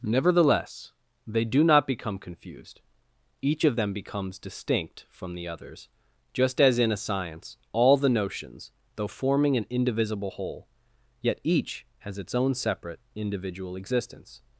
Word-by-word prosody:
Nevertheless, 150 Hz, +7 st, +3 dB, 0.4 s
they 115 Hz, +1 st, 0 dB
do 130 Hz, +7 st, +4 dB
not 150 Hz, -3 st, +7 dB
become 115 Hz, -6 st, -3 dB
confused. 90 Hz, -3 st, -15 dB, 0.6 s
Each 150 Hz, +3 st, +1 dB
of 140 Hz, -6 st, +4 dB
them 105 Hz, -4 st, 0 dB
becomes 95 Hz, -1 st, -6 dB
distinct -, -, -4 dB
from 90 Hz, -1 st, -10 dB
the 85 Hz, 0 st, -7 dB
others, 85 Hz, -2 st, -11 dB, 0.4 s
just 130 Hz, +2 st, +1 dB
as 130 Hz, -4 st, +7 dB
in 115 Hz, -2 st, +4 dB
a -, -, 0 dB
science 95 Hz, -5 st, -6 dB
all 130 Hz, +5 st, +6 dB
the 140 Hz, 0 st, +3 dB
notions, 100 Hz, -, -3 dB, 0.2 s
though 105 Hz, -1 st, -3 dB
forming 140 Hz, +3 st, +2 dB
an 110 Hz, -, -1 dB
indivisible 110 Hz, -5 st, -1 dB
whole, -, -, -8 dB, 0.5 s
yet -, -, 0 dB
each -, -, 0 dB
has 100 Hz, -1 st, -10 dB
its 95 Hz, +2 st, -8 dB
own 130 Hz, +2 st, +2 dB
separate 85 Hz, -9 st, -4 dB
individual 95 Hz, -3 st, -6 dB
existence. 110 Hz, +5 st, -5 dB
110 Hz, 145 wpm, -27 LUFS, 95-130 Hz, 0.6 s, not